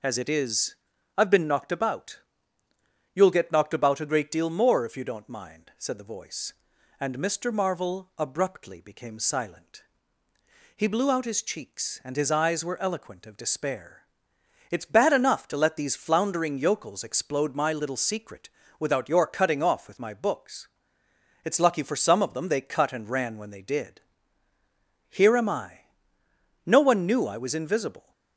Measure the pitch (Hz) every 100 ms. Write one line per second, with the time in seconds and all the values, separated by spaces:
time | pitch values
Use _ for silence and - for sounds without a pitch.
0 | 135 123 127 151 127 107 - - _ _
1 | _ - 202 190 156 139 - 170 220 113
2 | - - _ _ _ _ _ _ _ _
3 | _ - 190 175 170 156 151 151 139 139
4 | 151 156 147 160 170 170 247 170 117 135
5 | 127 110 104 113 87 80 82 _ - 107
6 | 101 101 82 - - _ _ _ _ _
7 | 139 127 185 - 247 214 190 175 180 185
8 | 185 - 147 131 185 - - 90 85 -
9 | 120 110 - 139 107 - _ - _ _
10 | _ _ _ _ _ _ _ _ 208 220
11 | 277 254 240 208 - - 135 - - -
12 | 127 131 135 156 160 170 165 180 190 165
13 | - 92 110 101 113 - 143 113 85 -
14 | _ _ _ _ _ _ _ 170 - 220
15 | 285 277 269 240 - 147 156 156 147 -
16 | - 165 202 175 160 139 180 208 117 98
17 | 113 - - 143 151 135 151 156 143 127
18 | - 220 - - - _ _ _ 156 135
19 | 123 170 160 - 190 143 170 147 - -
20 | 113 104 190 160 - - - _ _ _
21 | _ _ _ _ - - 170 165 139 143
22 | - 190 185 123 175 139 - - 143 123
23 | 107 131 120 107 104 101 95 143 95 -
24 | _ _ _ _ _ _ _ _ _ _
25 | _ - 202 240 214 143 98 - _ _
26 | _ _ _ _ _ _ - 247 277 220
27 | 175 247 131 107 127 156 156 220 185 -
28 | _ _ _